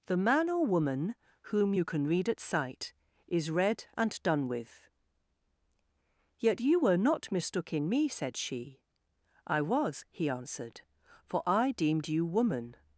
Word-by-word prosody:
"The 185 - +1
man 270 - +4
or 350 -2 +2
woman 165 - 0 0.3
whom 205 -2 +1
you 180 -3 +2
can 150 -3 -1
read 180 +7 +1
at 230 - 0
sight, 140 -6 -3 0.3
is 165 -2 -1
read 190 +7 +1
and 225 -2 -1
done 155 -7 +2
with." 120 -2 -8 1.5
"Yet 225 -2 +2
you 310 +8 +5
were 190 - +5
not 250 - +1
mistook 180 -1 -2
in 155 0 0
me," 290 +7 +3
said 145 - -5
she. 130 +1 -6 0.6
"I 150 - +1
was," 260 - 0
he 160 -5 -2
answered, 125 -3 -7 0.4
"for - - -2
I 225 +9 +3
deemed 155 -3 0
you 160 +1 +1
woman." 170 - 0
175 Hz, 155 wpm, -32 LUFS, 150-225 Hz, 1.5 s, you